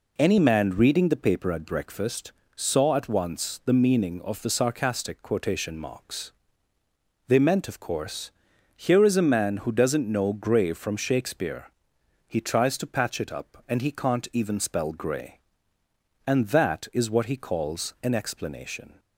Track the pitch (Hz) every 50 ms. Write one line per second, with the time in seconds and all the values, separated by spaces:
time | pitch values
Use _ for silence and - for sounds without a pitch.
0 | _ _ _ - 143 175 208 214 160 127 110 104 101 98 90 95 117 135 143 180
1 | 185 170 151 - - 110 90 - - 92 85 80 78 - 85 76 - - - -
2 | 98 120 - - - - _ _ _ _ _ - - - - 139 135 156 143 135
3 | - - 107 98 87 87 80 - - - - - _ - 123 127 123 127 131 120
4 | 101 85 87 90 - - 110 - - 117 - - 127 120 117 - 139 131 120 -
5 | - - 82 _ - - 107 92 - 110 95 - - 85 80 78 78 65 57 -
6 | _ - - - - - _ _ _ _ _ _ _ _ _ _ _ _ _ _
7 | _ _ _ _ _ - 123 131 139 151 190 196 - - 101 - - - 87 78
8 | 78 87 - - - - _ _ _ _ _ _ _ _ _ _ - - 175 196
9 | 214 208 185 190 180 147 127 113 104 101 101 101 - 123 110 113 123 131 139 156
10 | 123 104 107 101 98 101 104 104 - - 117 117 98 85 82 - - 107 104 104
11 | - - 127 127 127 - - _ 92 80 65 62 - - _ _ _ _ _ _
12 | _ _ _ _ _ _ - 113 - - - 113 120 135 - - - - - 139
13 | 123 120 - - 110 - 80 71 - _ _ - _ - 120 123 120 147 - -
14 | - 135 123 120 - - - 120 110 101 104 101 - - - 87 78 78 80 -
15 | - 80 76 64 62 - - _ _ _ _ _ _ _ _ _ _ _ _ _
16 | _ _ _ _ _ - 139 135 113 101 143 156 151 98 76 - - - - 123
17 | 117 110 107 117 113 113 139 127 - - 90 82 76 73 82 85 - - _ _
18 | - 123 123 110 - - - _ - 80 71 64 65 - - - - - - _
19 | _ _ _